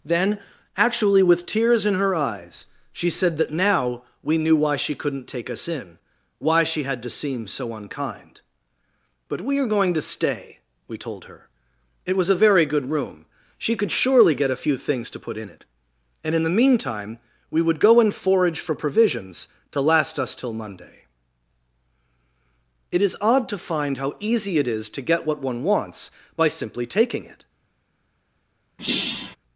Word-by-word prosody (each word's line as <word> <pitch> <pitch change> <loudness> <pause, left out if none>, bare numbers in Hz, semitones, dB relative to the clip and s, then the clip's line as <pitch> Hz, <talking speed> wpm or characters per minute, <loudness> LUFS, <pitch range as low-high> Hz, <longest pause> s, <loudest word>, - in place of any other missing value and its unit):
Then, 185 +6 0 0.4
actually 210 -5 +4
with 175 -1 +3
tears 225 +1 +2
in 205 -2 +2
her 195 0 +1
eyes, 100 - -5 0.3
she 175 - -1
said 175 -1 +2
that 160 - -1
now 155 -9 0 0.2
we 160 +2 +1
knew 160 0 +3
why 150 -1 +1
she 145 +2 -2
couldn't 135 -3 -5
take 125 -2 -7
us 120 - 0
in 125 - -7 0.4
why 160 +4 +3
she 160 -1 0
had 135 -4 -5
to 125 - -6
seem 130 -2 0
so 115 +3 -4
unkind. 105 -2 -9 0.9
But - - -5
we 275 +7 -1
are 270 - 0
going 200 -4 +1
to 155 - -1
stay, - - -1 0.3
we - - -8
told - - -9
her. - - -20 0.5
It 185 +1 -2
was 185 +1 +3
a 195 +3 +4
very 190 -6 +6
good 145 -3 -2
room; 135 - -5 0.3
she 230 - +1
could 205 -5 -2
surely 255 -10 +6
get 140 -1 -1
a 130 - -4
few 145 - +1
things 125 -2 -3
to - - -8
put - - -9
in 110 -2 -8
it, - - -24 0.6
and 155 - -2
in 165 0 +1
the 175 +6 +1
meantime 120 - +1 0.3
we 160 - +2
would 165 -2 0
go 230 +3 +8
and 215 -3 +3
forage 185 -3 +1
for 160 - -3
provisions 150 - 0 0.2
to 140 - -2
last 155 0 +3
us 130 -2 0
till 125 -3 -5
Monday. 100 - -12 1.9
It 175 - +2
is 200 -2 +2
odd 235 +4 +2
to 205 - -3
find 150 -6 -3
how 135 +2 -4
easy 210 -6 +2
it 140 - 0
is 110 -2 -2
to 140 +2 -7
get 165 0 +2
what 155 -1 -2
one 130 0 -4
wants 210 +2 0 0.3
by 165 0 +4
simply 120 -4 -1
taking 225 - 0
it! - - -22
160 Hz, 175 wpm, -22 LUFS, 130-195 Hz, 1.9 s, go